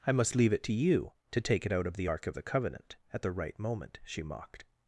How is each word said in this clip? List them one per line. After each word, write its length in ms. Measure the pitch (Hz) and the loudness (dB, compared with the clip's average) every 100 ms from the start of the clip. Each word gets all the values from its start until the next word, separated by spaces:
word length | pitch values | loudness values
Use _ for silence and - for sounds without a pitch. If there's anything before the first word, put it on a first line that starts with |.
| - | 2
"I 40 | |
must 240 | 131 117 | 2 4
leave 160 | 123 117 | 6 6
it 120 | 104 | 4
to 100 | - | 0
you, 380 | 110 170 139 64 _ _ | 2 4 2 0 _ _
to 100 | 127 | -2
take 240 | - 104 | 2 0
it 60 | - | 2
out 140 | 92 | 0
of 100 | 90 | -2
the 120 | 90 | -2
Ark 200 | 90 80 | -2 -2
of 80 | - | -4
the 80 | 73 | -6
Covenant 540 | - 135 110 - _ - _ | -2 0 0 -6 _ -20 _
at 100 | - | -4
the 100 | 95 | -4
right 260 | 90 78 - | -2 -6 -4
moment," 400 | 110 117 - - | -4 -4 -8 -14
she 180 | - - | -10 -8
mocked. 400 | 78 55 - - - _ | -6 -8 -12 -18 -20 _